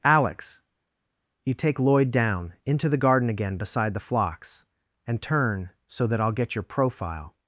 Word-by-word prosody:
Alex, 150 -1 +3 0.8
you 130 - 0
take 145 +1 0
Lloyd 135 -1 +4
down 100 -8 0
into 145 +3 +1
the 150 -1 +2
garden 130 -3 +4
again 105 -4 -3
beside 110 +1 -1
the - - -3
phlox, - - -3 0.4
and 115 -1 -2
turn 110 -10 -1 0.2
so 125 - -2
that 115 -1 0
I'll 110 +1 +2
get 120 +1 -2
your 110 - -3
profile. 95 - -3
120 Hz, 160 wpm, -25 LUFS, 105-135 Hz, 0.8 s, Lloyd